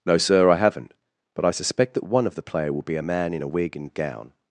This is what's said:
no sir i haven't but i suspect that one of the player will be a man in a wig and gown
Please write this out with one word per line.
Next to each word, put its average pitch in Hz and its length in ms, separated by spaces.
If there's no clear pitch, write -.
no 85 120
sir 92 320
i 87 80
haven't 101 360
but 87 100
i 90 60
suspect - 420
that - 100
one 117 240
of 90 80
the - 60
player 76 320
will 73 80
be 80 140
a 78 60
man 87 340
in 76 80
a 71 60
wig 80 320
and 73 160
gown 64 400